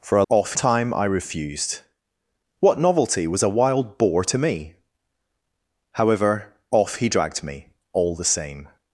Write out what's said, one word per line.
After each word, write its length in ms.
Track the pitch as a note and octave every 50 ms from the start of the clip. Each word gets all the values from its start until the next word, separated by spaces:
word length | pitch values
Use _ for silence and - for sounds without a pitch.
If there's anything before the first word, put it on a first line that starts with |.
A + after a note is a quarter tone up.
For 160 | _ - G#2
a 80 | G2+ G2 _
off 260 | A#2 G#2+ G2 -
time 400 | - - - B2+ A#2 A#2 A#2+ A#2+
I 120 | - - G2+
refused. 720 | G2+ G2 F#2 - - - - D3+ - D3 - - - - - _ _ _ _ _ _ _ _ _ _ _ _ _ _ _ _
What 180 | - G3 - C3+
novelty 480 | D#3+ F3+ F3+ E3+ B2 - - F#2+ E2+
was 160 | E2 F2 G2
a 60 | A#2 G2+
wild 480 | G2 A2+ B2 C3+ C3 C3 B2+ A2 -
boar 260 | _ A#2 F#2+ D#2+ F2+ F#2
to 140 | - - B2+
me? 360 | C#3+ E3 A2 D#2+ D2+ D#2+ - _ _ _ _ _ _ _ _ _ _ _ _ _ _ _ _ _ _ _ _ _ _ _
"However, 600 | _ - A2+ A2 A2 G2 G#2 G#2 G#2 G#2+ G#2 - _ _ _ _
off 260 | - A2 G2+ - -
he 120 | - A#2+ A2+
dragged 340 | - G2 D#2+ D#2 - -
me, 260 | - D2 C#2 C#2+ - _ _ _ _ _
all 220 | - F2+ F2 F2 E2+
the 160 | E2 F2 -
same. 380 | - F2 D#2 D2 C#2+ C#2+ C#2+ - _ _ _ _